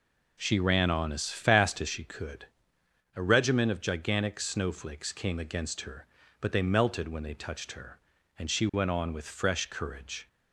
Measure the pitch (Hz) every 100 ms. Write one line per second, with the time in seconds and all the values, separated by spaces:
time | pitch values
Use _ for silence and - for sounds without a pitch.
0 | _ _ _ _ - 101 92 92 90 82
1 | 80 73 - - - 107 98 - 78 -
2 | 82 - 76 69 - _ _ _ _ _
3 | _ - 92 117 127 123 117 92 - 87
4 | 95 104 104 - - 104 92 80 82 73
5 | - - 98 85 78 87 80 - - -
6 | - _ - _ 104 104 92 104 120 -
7 | 78 80 76 76 - - - - 67 -
8 | _ _ _ - 82 - 107 98 92 87
9 | 85 78 - - 98 85 - - 76 69
10 | - - - _ _